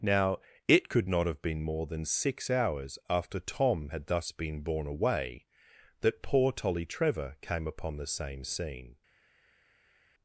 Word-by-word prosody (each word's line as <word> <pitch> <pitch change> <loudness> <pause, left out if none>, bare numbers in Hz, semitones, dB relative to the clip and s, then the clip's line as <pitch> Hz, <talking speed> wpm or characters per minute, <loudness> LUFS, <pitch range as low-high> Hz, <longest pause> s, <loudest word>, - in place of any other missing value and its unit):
Now, 100 -2 +4 0.3
it - - +8
could - - +3
not 85 -2 +2
have 85 -2 -2
been 80 -2 -2
more 80 +1 -2
than 80 +1 -5
six 130 - +1
hours 100 - 0
after 90 +2 0
Tom 95 - +1
had 75 0 -8
thus 85 -1 0
been 75 -2 -5
borne 80 -1 -2
away 70 -4 -1 0.6
that - - +2
poor 135 -1 +4
Tolly 85 -8 -2
Trevor 145 - -1
came 85 -2 -3
upon 80 -1 -6
the 70 -1 -7
same 70 -1 -4
scene. 65 -5 -5
80 Hz, 150 wpm, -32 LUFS, 75-95 Hz, 0.6 s, it